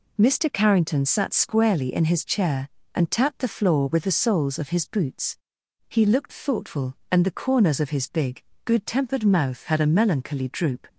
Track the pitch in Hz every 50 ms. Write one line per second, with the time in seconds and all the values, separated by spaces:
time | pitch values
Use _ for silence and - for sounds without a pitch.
0 | _ _ _ - 202 262 - - 339 294 - 185 208 214 202 185 165 - 156 139
1 | 139 - - 214 196 - - - - - - 220 226 226 196 151 131 127 - 175
2 | 165 156 175 165 - - - - 190 160 143 135 139 - - - - _ _ -
3 | 170 - - - 247 302 - _ - 220 - - 214 185 160 143 139 135 156 165
4 | - 190 180 - - 240 208 170 143 139 135 - 147 - 170 175 - _ - 220
5 | 165 131 - - - - - _ _ _ _ _ _ _ _ _ _ _ - 226
6 | 220 202 208 277 - _ - - - - 254 - 202 - - 147 131 127 - _
7 | - _ - 180 170 185 - - - 262 262 254 208 160 143 - 151 139 147 139
8 | - - - 165 143 127 127 - _ _ - _ _ - 226 226 _ - - 254
9 | 269 233 269 254 214 202 190 170 143 131 123 - - - 156 147 - 151 156 196
10 | 233 220 165 135 123 - 143 135 131 127 - - 180 147 127 - - - _